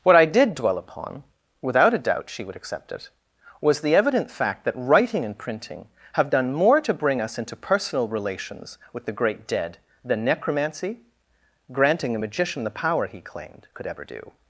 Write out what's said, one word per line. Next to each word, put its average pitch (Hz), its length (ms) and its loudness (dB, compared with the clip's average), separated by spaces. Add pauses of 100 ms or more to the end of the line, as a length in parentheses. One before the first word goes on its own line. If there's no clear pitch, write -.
What 185 120 8
I 165 100 10
did 196 300 4
dwell 98 240 0
upon, - 440 -12 (380)
without 135 320 4
a 196 60 -2
doubt 101 300 -2
she - 140 -10
would 92 120 -10
accept - 360 -10
it, - 180 -12 (520)
was 147 200 4
the 151 140 2
evident 226 360 2
fact - 340 -4
that 120 100 0
writing 156 480 2
and 104 140 -6
printing 101 480 -10 (280)
have 143 180 0
done 131 200 0
more 202 300 4
to 233 120 -4
bring 139 280 -2
us 110 180 -6
into 113 160 -8
personal 139 540 -2
relations 101 680 -8 (160)
with 117 100 -10
the 113 80 -6
great 107 340 -2
dead, 87 320 -4 (240)
than 113 220 -2
necromancy, 151 720 -2 (760)
granting 135 440 2
a - 20 -4
magician 110 480 -4
the 107 60 -2
power 156 380 -2
he 95 120 -14
claimed, - 540 -16
could - 140 -10
ever 76 160 -10
do. 64 320 -14 (160)